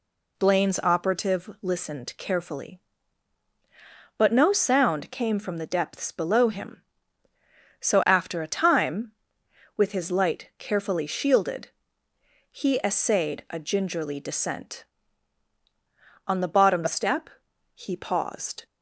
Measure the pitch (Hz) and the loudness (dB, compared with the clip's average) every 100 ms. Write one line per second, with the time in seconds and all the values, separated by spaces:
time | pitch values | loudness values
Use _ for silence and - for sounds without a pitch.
0 | _ _ _ _ 196 196 196 185 180 175 | _ _ _ _ 4 4 2 0 0 2
1 | 190 185 202 185 190 - 185 175 - 147 | 0 -2 -2 -2 -4 -8 -4 -4 -4 -10
2 | 120 - - 180 170 143 - 180 _ _ | -10 -12 -4 -4 -4 -10 -10 -18 _ _
3 | _ _ _ _ _ _ _ - - - | _ _ _ _ _ _ _ -20 -20 -20
4 | - _ 214 233 330 403 - 262 233 151 | -20 _ 2 6 4 2 2 2 2 0
5 | 151 - 226 208 202 170 160 175 160 - | -6 -4 -2 -2 -4 -8 -4 -2 -2 -6
6 | - - 165 226 233 - - - _ _ | -12 -6 0 4 2 0 -12 -14 _ _
7 | _ _ _ _ _ _ _ _ - 196 | _ _ _ _ _ _ _ _ 0 2
8 | - 185 - 170 156 - 339 269 143 175 | 4 2 2 -8 -6 0 2 4 2 -2
9 | 226 _ _ _ _ _ _ - 196 196 | -8 _ _ _ _ _ _ -2 0 0
10 | 175 185 185 151 - _ - 208 202 175 | -2 0 0 -2 -12 _ -4 -2 0 -4
11 | 147 - 277 247 175 - - _ _ _ | -4 -2 2 2 2 -8 -14 _ _ _
12 | _ _ _ _ _ - 277 269 202 - | _ _ _ _ _ -2 0 2 0 -2
13 | - 202 151 147 _ 165 151 196 185 170 | 0 2 0 -6 _ -10 -2 -2 -2 -4
14 | 147 143 139 - 175 - - - - _ | -6 -6 -6 -6 -6 -6 -10 -16 -18 _
15 | _ _ _ _ _ _ _ _ _ _ | _ _ _ _ _ _ _ _ _ _
16 | - - - 190 175 196 196 180 160 - | -20 -14 -4 -2 2 6 6 6 -2 -2
17 | 196 294 - - _ _ _ _ - 175 | -2 -2 -4 -20 _ _ _ _ -8 -8
18 | - 180 - - - - - _ | -2 -2 -2 -8 -10 -12 -18 _